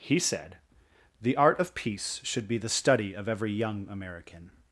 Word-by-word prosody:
He - - +3
said: - - -1 0.6
"The 125 +4 +1
art 150 +5 +6
of 180 0 -1
Peace 105 -5 -4
should 120 -4 -3
be 115 +3 -1
the 115 - -7
study 110 -6 +3
of 105 +1 -9
every 110 -1 -2
young 105 -2 -3
American!" 90 -2 -13
110 Hz, 180 wpm, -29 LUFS, 100-120 Hz, 0.6 s, art